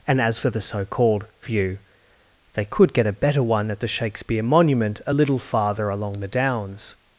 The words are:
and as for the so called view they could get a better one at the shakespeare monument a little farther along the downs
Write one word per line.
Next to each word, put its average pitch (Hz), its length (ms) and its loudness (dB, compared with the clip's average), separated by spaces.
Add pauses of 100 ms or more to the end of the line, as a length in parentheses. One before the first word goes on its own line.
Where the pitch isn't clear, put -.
and 135 120 2
as 113 200 2
for 131 100 0
the 107 120 -2
so 101 240 -4
called 107 400 2 (160)
view 98 360 -2 (760)
they 104 120 -4
could - 280 4
get 113 140 2
a 104 60 -2
better 139 300 0
one 107 280 0
at 101 80 -6
the 117 80 -4
shakespeare 110 560 -4
monument 127 640 2
a 143 60 -2
little 143 280 2
farther 104 500 -2
along 101 320 -4
the 101 60 -6
downs 113 680 -4 (240)